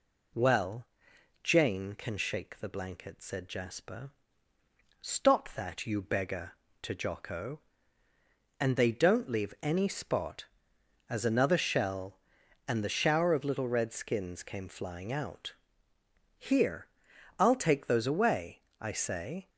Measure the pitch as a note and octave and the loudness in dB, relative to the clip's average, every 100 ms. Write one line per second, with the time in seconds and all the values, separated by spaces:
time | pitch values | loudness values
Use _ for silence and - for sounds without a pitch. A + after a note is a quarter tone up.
0 | _ _ _ A#2 B2+ A#2 F2+ A2+ - _ | _ _ _ 2 4 4 2 -6 -12 _
1 | _ - _ _ - E3 C#3 F#2+ G2 G#2 | _ -20 _ _ 4 6 6 0 -6 -6
2 | - G2+ - G#2 F#2 - G2+ G2 F#2 F2+ | -6 -4 -4 -4 -6 -10 -8 -6 -8 -10
3 | F#2 - - F#2+ F2+ F#2+ F#2 - - G2+ | -14 -14 -8 -8 -6 -8 -8 -10 -12 -12
4 | C3+ _ _ _ _ _ _ _ _ _ | -12 _ _ _ _ _ _ _ _ _
5 | - - C4+ C4+ - - F#2 - A2+ G#2 | -8 2 4 4 0 -8 -8 -8 -4 -4
6 | F#2 G2+ F#2 F#2 E2+ - _ _ - G2 | -2 -4 -2 -6 -8 -16 _ _ -10 -6
7 | G2 E2 - E2+ A2 D3+ _ _ _ _ | -4 -6 -8 -8 -8 -10 _ _ _ _
8 | _ _ _ _ _ _ C3+ B2 A#2+ A2+ | _ _ _ _ _ _ 0 4 2 6
9 | E3+ A#3 A3 A2+ G2+ - D3 F3 G3 - | 4 4 0 -2 -2 -4 -2 0 0 -4
10 | - A2 D#2 - - _ _ _ _ _ | -2 -2 -2 -10 -20 _ _ _ _ _
11 | _ A#2 A2 A2+ C#3 E3+ - C3+ G2 F#2+ | _ -2 2 4 4 4 2 0 0 -2
12 | F#2 _ _ _ _ _ - A#2 G#2 - | -8 _ _ _ _ _ -4 -2 -2 0
13 | D#3+ D#3 F3 D3+ C#3 C3+ B2+ A#2+ A2+ - | 2 4 4 2 0 -2 0 2 0 -4
14 | - A2+ F2+ F2 - G2+ F#2 - F#2 F2 | -4 -2 -2 -8 -8 -8 -8 -8 -8 -6
15 | G2 C#3+ G#2+ F2 - - _ _ _ _ | -6 -6 -6 -10 -14 -16 _ _ _ _
16 | _ _ _ _ - C4+ C3 D#2+ - _ | _ _ _ _ 0 2 2 -2 -16 _
17 | _ - - - G3+ B3+ E3+ C#3+ - A#2+ | _ -20 -20 4 4 6 4 2 4 2
18 | A#2 D#3+ A3+ A#2+ E2+ - _ _ A2 - | 2 2 2 2 -4 -16 _ _ -6 -4
19 | - F2+ F#2 F3+ - | -4 -4 -4 -8 -10